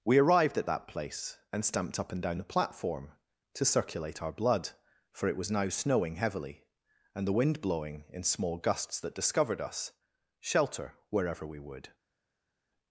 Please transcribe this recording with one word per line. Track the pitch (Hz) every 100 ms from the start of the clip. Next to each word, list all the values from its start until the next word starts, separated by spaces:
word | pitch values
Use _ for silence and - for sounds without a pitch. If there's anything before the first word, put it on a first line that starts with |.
We | 107 135
arrived | 143 175 156 113
at |
that | 87 78 -
place | 85 73 - - - _
and | 104
stamped | 104 104 90 -
up | 95
and | 90
down | 87 85
the |
platform, | - 180 170 - 92 73 71 - _ _ _
to | -
circulate | 135 123 - 87 78 -
our | 82
blood, | 76 113 104 - - _ _ _
for | - 98
it |
was | 90 90
now | 104 98
snowing | - 143 123 85
heavily, | 85 110 92 71 73 _ _ _ _ _
and | 98 98
the |
wind | 101 143 151
blowing | 98 82 76 76 -
in | 87
small | - - 90 85
gusts | 113 98 - -
that | 82 -
discovered | - 165 135 95
us, | 71 - - _ _ _ _ _
shelter | - 170 143 - 71 - _
wherever | 104 90 82 78
we | 76
would. | 71 67 - _ _ _ _ _ _ _ _ _ _